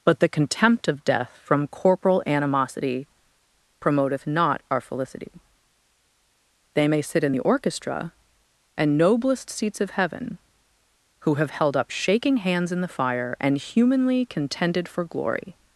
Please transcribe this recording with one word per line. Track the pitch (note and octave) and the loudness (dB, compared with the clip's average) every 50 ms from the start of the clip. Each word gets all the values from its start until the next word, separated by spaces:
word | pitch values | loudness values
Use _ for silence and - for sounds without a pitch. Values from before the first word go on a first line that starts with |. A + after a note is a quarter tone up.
| _ | _
But | F3 E3 _ | 4 4 _
the | - E3 | 2 0
contempt | - D#3 D3 - - - A3 A3+ A#3 A#3 - | 2 0 -2 -2 2 4 4 4 4 4 0
of | - D3 C#3 _ | -4 -4 0 _
death | - B2+ A2+ B2 - - - _ | 0 0 0 -2 -6 -10 -20 _
from | - D3+ C#3+ D3 | 0 0 0 0
corporal | - - - - F#3+ F#3 - - F#3+ F#3 F#3 - | -4 -8 0 2 2 2 4 2 2 2 2 2
animosity, | D3 D3 C#3+ D3 C#3 C#3 C3+ C3 - - - - C3+ B2 B2+ C#3+ _ _ _ _ _ _ _ _ _ _ _ _ _ _ _ | 0 0 0 0 0 0 0 0 -2 -4 -6 -4 -4 -4 -6 -8 _ _ _ _ _ _ _ _ _ _ _ _ _ _ _
promoteth | - D#3+ D3 C#3+ C#3 C3+ C#3 C3+ - | 0 2 2 2 2 0 -2 -4 -4
not | D#3 D3 E3 E3+ D3+ C#3 - _ _ | -2 0 2 2 2 0 -2 _ _
our | C#3 B2 | -4 -4
felicity. | - - - B2+ C3 - - - - - _ F3 _ _ _ _ _ _ _ _ _ _ _ _ _ _ _ _ _ _ _ _ _ _ _ _ _ _ _ | -4 -6 -6 -6 -6 -8 -8 -14 -14 -14 _ -20 _ _ _ _ _ _ _ _ _ _ _ _ _ _ _ _ _ _ _ _ _ _ _ _ _ _ _
They | D#3+ D3 | 2 2
may | D3+ D3+ D3+ | 2 2 0
sit | C#3+ - - E3+ D#3 | -2 -2 -2 0 0
in | C#3+ | 2
the | C3+ B2+ | 0 0
orchestra, | - F3 B3 C#4+ - F3+ - - - - C3 - - E3+ _ _ _ _ _ _ _ _ _ _ _ _ _ | 2 2 0 2 0 -4 -6 -4 -8 -8 -6 -6 -8 -10 _ _ _ _ _ _ _ _ _ _ _ _ _
and | - D#3 D3+ D3 | -2 0 2 4
noblest | D3 E3 F#3 A#3 A#3 A#3 C4 C4 B3 - - | 4 4 4 4 2 2 0 -2 -2 -4 -12
seats | - - A3+ G#3+ - - | -8 -6 -6 -6 -4 -4
of | G#3 F#3+ | -6 -4
heaven, | - - F#3 D#3+ - - - - F3 - _ _ _ _ _ _ _ _ _ _ _ _ _ _ _ _ | 0 -2 -2 -2 -2 -8 -10 -10 -12 -14 _ _ _ _ _ _ _ _ _ _ _ _ _ _ _ _
who | - D#3+ D3 | -2 0 0
have | C3+ D#3 C3+ | 2 0 -2
held | - - D#3+ D3 C3+ | 0 0 0 2 2
up | C#3 A#2+ - | 0 -2 -2
shaking | - - - - F#3+ A#3+ - C#4+ C4+ A#3+ | -6 -4 0 0 0 2 2 0 0 2
hands | F3+ F#3 F3+ F3 F3+ E3+ | 0 0 0 0 -2 -2
in | F3+ F3+ | -2 -4
the | F3+ F3 | -4 -6
fire, | - - C3 B2+ B2 B2 B2 B2 B2 _ | -4 -2 -2 0 0 -2 -4 -4 -6 _
and | - C#3 C#3 | 0 0 0
humanly | C#3+ - - - A3+ A#3+ B3 C4+ C4 B3+ B3+ B3+ B3+ B3 | 0 -2 0 2 2 4 4 4 2 2 2 0 0 -2
contended | _ - E3+ C#3+ C#3 - - F3+ F3 F3 F3+ E3+ | _ -4 -4 -4 -4 -2 -2 -2 0 0 -2 -4
for | - - - F3 | -4 -6 -6 -6
glory. | E3 - C3+ - - - G1+ - F#3+ - _ _ _ _ | -6 -6 -4 -4 -4 -4 -4 -8 -12 -20 _ _ _ _